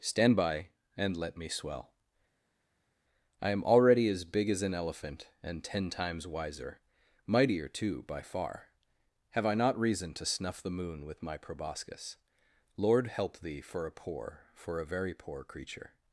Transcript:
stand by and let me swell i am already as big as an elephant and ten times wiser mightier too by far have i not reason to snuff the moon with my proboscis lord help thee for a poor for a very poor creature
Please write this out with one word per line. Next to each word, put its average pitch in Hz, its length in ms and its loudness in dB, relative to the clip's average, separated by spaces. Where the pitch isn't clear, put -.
stand 113 320 6
by 82 340 0
and 98 180 0
let 82 220 -6
me 82 100 -8
swell 73 460 -8
i 98 80 0
am 101 160 0
already 120 420 8
as 92 160 0
big 101 260 2
as 98 140 2
an 95 100 0
elephant 82 560 -6
and 85 180 -6
ten 95 280 -4
times 85 360 -4
wiser 76 540 -8
mightier 107 400 4
too 82 360 -4
by 76 180 -6
far - 480 -6
have 110 140 0
i 107 100 4
not 120 220 4
reason 95 360 2
to - 120 -10
snuff - 380 -4
the 95 80 -4
moon 87 340 -6
with 78 160 -10
my 78 160 -6
proboscis - 760 -10
lord 117 320 4
help - 300 -4
thee 76 200 -8
for 82 280 -6
a 76 40 -8
poor - 640 -10
for 82 260 -6
a 80 60 -4
very 90 280 -2
poor 71 300 -10
creature - 520 -14